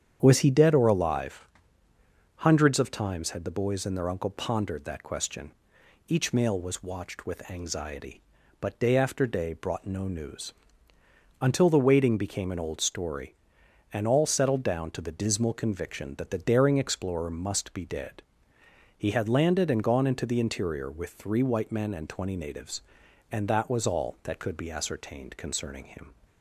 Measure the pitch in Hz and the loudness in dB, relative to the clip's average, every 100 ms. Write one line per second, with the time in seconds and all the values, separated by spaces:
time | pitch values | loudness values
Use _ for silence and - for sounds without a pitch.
0 | _ _ 131 131 147 135 160 151 117 95 | _ _ 8 8 6 8 6 8 6 4
1 | 82 71 67 - - _ _ _ _ _ | 2 -2 -6 -12 -20 _ _ _ _ _
2 | _ _ _ _ 160 156 151 135 120 - | _ _ _ _ 4 6 6 4 -2 -2
3 | 101 87 82 87 87 87 98 98 101 92 | -4 -4 -6 -6 -6 -4 -2 -2 -4 -4
4 | 87 92 101 - - 113 98 76 76 73 | -4 -4 -6 -6 -2 -2 -2 -6 -8 -10
5 | - 73 - - 73 _ _ _ _ _ | -8 -6 -6 -8 -14 _ _ _ _ _
6 | _ 160 - 123 117 98 90 - 90 92 | _ -2 0 2 2 -2 -6 -10 -10 -10
7 | - - - 85 - 90 85 80 76 71 | -10 -10 -10 -10 -10 -10 -8 -8 -8 -10
8 | 67 - _ _ _ _ 101 - 120 131 | -14 -18 _ _ _ _ -6 0 2 4
9 | 131 - 131 101 82 80 92 82 101 95 | 2 -2 -2 -2 -4 -6 -4 -4 -4 -4
10 | 95 85 71 - - _ _ _ _ _ | -4 -6 -8 -10 -16 _ _ _ _ _
11 | _ _ _ _ 131 - 180 156 131 139 | _ _ _ _ 0 4 6 6 6 6
12 | 131 107 101 - 92 87 80 78 - - | 6 2 -2 -4 -4 -4 -4 -4 -4 -4
13 | 85 71 65 _ _ _ _ _ _ 107 | -6 -6 -10 _ _ _ _ _ _ -4
14 | 107 135 151 - 131 135 117 85 80 - | 2 2 2 2 2 2 0 -2 -4 -8
15 | 80 78 104 104 117 113 113 95 78 - | -10 -4 -2 0 0 -2 -4 -4 -8 -8
16 | 71 69 85 92 - 120 139 139 135 - | -10 -10 -6 -4 2 4 6 2 -2 -6
17 | 92 85 85 82 95 98 - 98 80 80 | -4 -4 -4 -4 -4 -4 -6 -12 -8 -8
18 | 65 - _ _ _ _ _ _ _ _ | -8 -14 _ _ _ _ _ _ _ _
19 | 104 117 104 127 165 185 170 113 110 123 | 0 0 2 4 4 2 2 2 2 2
20 | 135 123 117 120 117 - 90 73 67 78 | 2 0 0 0 0 -2 -4 -4 -6 -8
21 | 87 - 98 110 131 113 107 113 107 90 | -12 -10 -2 0 2 0 -2 -4 -4 -6
22 | 78 - 95 92 73 64 - - _ _ | -8 -6 -6 -4 -6 -10 -10 -14 _ _
23 | - _ _ 113 101 110 - 120 110 85 | -20 _ _ -6 0 0 0 -2 0 0
24 | 64 - - - 98 82 82 78 - 78 | -4 -8 -10 -6 -6 -6 -8 -8 -8 -8
25 | - 73 65 - 76 - 73 69 65 - | -12 -14 -14 -12 -8 -6 -8 -12 -16 -20
26 | - - _ _ | -20 -20 _ _